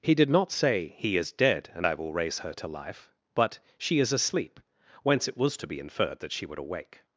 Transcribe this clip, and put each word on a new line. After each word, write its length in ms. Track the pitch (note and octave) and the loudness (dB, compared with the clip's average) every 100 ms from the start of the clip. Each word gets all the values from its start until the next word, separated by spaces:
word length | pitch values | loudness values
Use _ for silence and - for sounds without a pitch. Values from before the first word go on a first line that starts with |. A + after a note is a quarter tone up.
He 140 | - | 4
did 140 | D3+ C#3+ | 4 6
not 220 | E3 F#3+ | 6 2
say, 440 | - C#3+ G#2 D#2 - | 0 2 2 -2 -6
he 180 | A2 | 0
is 160 | F#2 E2+ | 0 0
dead, 380 | - B2+ E2 - | 2 4 4 -4
and 140 | E2+ | -2
I 100 | F2 | -2
will 180 | D2+ D#2+ | 0 -4
raise 280 | E2 E2 - | -2 -2 -4
her 120 | F2 | -10
to 140 | D2+ E2+ | -10 -10
life; 420 | D2 C#2+ - - _ _ | -10 -12 -14 -20 _ _
but, 240 | - A2+ - _ _ | 0 0 -2 _ _
she 220 | - D#3 | 0 2
is 140 | B2 | 2
asleep, 480 | C3+ - F3+ - - _ _ _ - | 0 0 -4 -6 -16 _ _ _ -2
whence 240 | C#3 C#3 - | 2 2 0
it 100 | B2 | 0
was 200 | C#3 - | -2 -2
to 100 | D2+ | -10
be 140 | D2 | -10
inferred 400 | D2 - E2+ C2+ | -8 -2 -2 -2
that 120 | D2 | -10
she 140 | - - | -10 -10
would 120 | D2+ | -10
awake. 420 | C#2+ F2 - - _ | -8 -10 -10 -20 _